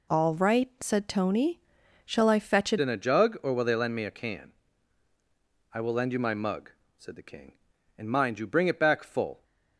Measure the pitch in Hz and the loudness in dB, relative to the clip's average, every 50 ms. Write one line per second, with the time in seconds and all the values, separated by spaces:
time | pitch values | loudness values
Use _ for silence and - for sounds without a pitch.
0 | _ _ 156 160 160 165 160 160 185 202 226 247 254 254 _ _ - - 220 202 | _ _ 0 2 2 2 2 2 2 2 4 2 0 -2 _ _ -4 -2 -2 -2
1 | 202 - - 202 185 185 196 226 269 339 339 _ _ _ _ _ _ _ _ _ | -2 -2 -2 0 0 2 2 2 0 0 -2 _ _ _ _ _ _ _ _ _
2 | _ - - 233 220 220 214 214 - - - 196 202 - 226 202 143 131 117 101 | _ -4 0 2 4 4 4 2 0 0 0 0 2 0 -2 0 0 -2 -2 -2
3 | - 127 135 170 214 233 220 - - 139 127 120 120 120 117 113 120 117 117 113 | 0 2 4 4 4 4 2 -4 -4 -2 0 0 2 2 2 0 0 -2 -2 -4
4 | 107 98 - - - 117 101 71 65 55 _ _ _ _ _ _ _ _ _ _ | -6 -6 -8 -8 -8 -8 -8 -10 -14 -20 _ _ _ _ _ _ _ _ _ _
5 | _ _ _ _ _ _ _ _ _ _ _ _ _ _ - 113 113 117 117 120 | _ _ _ _ _ _ _ _ _ _ _ _ _ _ -10 -6 -4 -2 -2 -2
6 | 123 127 123 123 123 113 107 104 107 107 92 73 69 - _ _ _ _ _ _ | -2 -2 -2 -2 -2 -2 -2 -2 -4 -4 -4 -6 -10 -20 _ _ _ _ _ _
7 | - - 85 - - - - 76 67 - _ _ _ _ _ _ _ _ _ - | -18 -16 -16 -16 -18 -18 -20 -20 -20 -20 _ _ _ _ _ _ _ _ _ -12
8 | 107 107 120 139 135 123 110 104 110 101 - 160 185 180 156 - 160 156 147 - | -8 -4 0 0 0 -2 -2 -6 -8 -2 0 2 2 2 0 2 2 2 2 0
9 | - - - 131 101 73 67 _ _ _ _ _ _ _ _ | -4 -6 -4 -4 -4 -4 -6 _ _ _ _ _ _ _ _